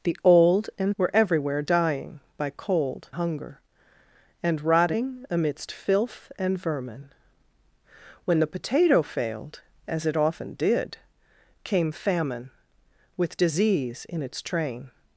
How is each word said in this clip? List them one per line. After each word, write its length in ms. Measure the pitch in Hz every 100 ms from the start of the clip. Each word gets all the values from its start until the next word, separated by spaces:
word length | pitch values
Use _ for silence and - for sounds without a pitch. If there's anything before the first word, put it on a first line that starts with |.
The 140 | - 165
old 460 | 185 175 170 190 214 -
and 160 | 196 202
were 120 | 185
everywhere 480 | 220 196 160 139 143
dying 580 | 147 175 165 139 143 139 _ -
by 140 | 147
cold 580 | - - 175 135 - -
hunger, 500 | 156 170 156 127 135 _ _ _ _ _ _ _ _
and 180 | 175 156
rotting 640 | 151 165 175 214 262 254 247
amidst 400 | 175 156 - -
filth 600 | - - 196 240 - - -
and 220 | 190 190
vermin. 520 | 170 147 127 117 139 _ _ _ _ _ _ _ _ - - -
When 140 | - 165
the 80 | 156
potato 540 | 175 - 277 349 214
failed, 600 | 147 - 117 110 143 - _ _ -
as 180 | 160
it 100 | 160
often 380 | 151 151 - 117
did, 460 | 120 160 220 - - _ _ _ _ _ _
came 280 | - 190 160
famine, 600 | - 208 175 151 120 127 _ _ _ _ _ _ -
with 220 | 175 -
disease 680 | 170 151 214 175 127 117 -
in 120 | 170
its 200 | 135 -
train. 480 | - 170 151 120 131 _ _